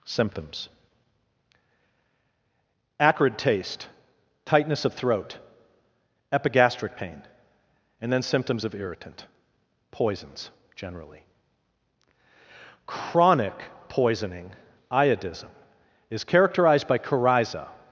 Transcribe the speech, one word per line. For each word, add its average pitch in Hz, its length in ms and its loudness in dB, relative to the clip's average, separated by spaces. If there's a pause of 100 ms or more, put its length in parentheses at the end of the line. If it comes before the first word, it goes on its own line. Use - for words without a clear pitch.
Symptoms. - 640 -6 (2250)
Acrid 147 380 4
taste, - 500 -2 (580)
tightness 151 400 0
of 123 80 2
throat, 113 440 -2 (920)
epigastric 123 680 2
pain, 82 280 -12 (760)
and 117 100 -4
then 127 120 0
symptoms 123 420 -2
of 107 100 -6
irritant 92 520 -12 (680)
poisons 92 580 -6 (240)
generally. 80 480 -16 (1600)
Chronic 170 680 2 (340)
poisoning 98 640 -2 (380)
(iodism) 120 580 0 (640)
is 110 140 -8
characterized 175 640 4
by 127 100 2
coryza 123 680 0 (240)